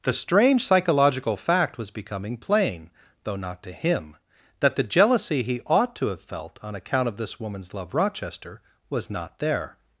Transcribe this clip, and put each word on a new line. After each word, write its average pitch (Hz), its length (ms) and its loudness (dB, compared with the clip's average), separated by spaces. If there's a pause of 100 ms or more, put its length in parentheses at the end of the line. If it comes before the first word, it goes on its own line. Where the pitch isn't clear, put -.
The 123 100 0
strange 240 520 4
psychological 139 720 4
fact 175 400 0
was 110 140 -8
becoming 104 440 -6
plain, 113 540 0 (340)
though 104 120 -4
not 92 280 -6
to 92 80 -10
him, 90 460 -2 (420)
that 139 160 2
the 131 80 -2
jealousy 165 600 2
he 120 240 -4
ought 226 300 2
to 131 100 0
have 92 140 -4
felt 82 420 -12
on 107 100 -8
account 123 340 0
of 104 100 -4
this 110 220 -8
woman's 101 340 -8
love 92 200 -8
Rochester 147 680 -4 (280)
was 123 220 -4
not 90 260 -6
there. 120 400 -4 (240)